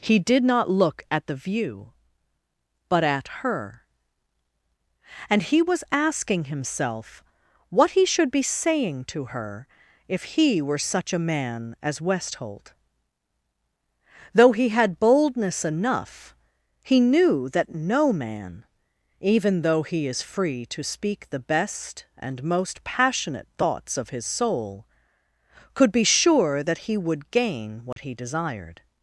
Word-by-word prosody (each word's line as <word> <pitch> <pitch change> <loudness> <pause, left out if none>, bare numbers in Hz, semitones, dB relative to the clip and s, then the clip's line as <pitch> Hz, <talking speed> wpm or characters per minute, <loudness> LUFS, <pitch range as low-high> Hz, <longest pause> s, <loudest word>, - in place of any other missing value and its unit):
He 220 -1 +4
did 245 +7 +3
not 245 -4 +3
look 185 -4 +1
at 155 -1 -1
the 150 - -5
view, 135 - -6 1.0
but 175 -2 +3
at 140 -3 0 0.2
her, - - -5 1.4
and 210 0 +3
he 310 +3 +3
was 345 -2 0
asking 280 - 0
himself 125 -5 -6 0.5
what 285 - +5
he 380 0 +5
should 340 -7 +2
be 275 0 +1
saying 255 - -1
to 145 -1 -8
her 115 -1 -10 0.4
if 185 -1 -4
he 290 - +2
were 145 0 -3
such 185 +3 -2
a 180 - 0
man 125 -8 -4
as 150 -1 -3
Westholt. 175 - -5 1.6
Though 245 +2 +9
he 245 +2 +1
had 220 -7 +1
boldness 240 - +3
enough, 175 +11 -4 0.5
he 260 -1 +5
knew 245 - +4
that 170 +4 -2
no 245 - +2
man 105 - -9 0.6
even 200 -3 +2
though 160 -1 +2
he 160 -3 -4
is 125 -2 -3
free 145 -12 -4
to 115 +7 -8
speak 205 +6 -5
the 140 -2 -7
best 155 - -3
and 130 -1 -9
most 175 +4 -3
passionate 255 0 0
thoughts - - -2
of - - -6
his - - -8
soul 110 - -3 0.9
could 270 -2 +5
be 235 -3 +2
sure 170 - +5
that 165 +2 -4
he 220 -1 -1
would 160 -6 -4
gain 120 - -2
what 125 0 -11
he 130 -3 -10
desired. 120 - -7
170 Hz, 135 wpm, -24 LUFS, -, 1.6 s, Though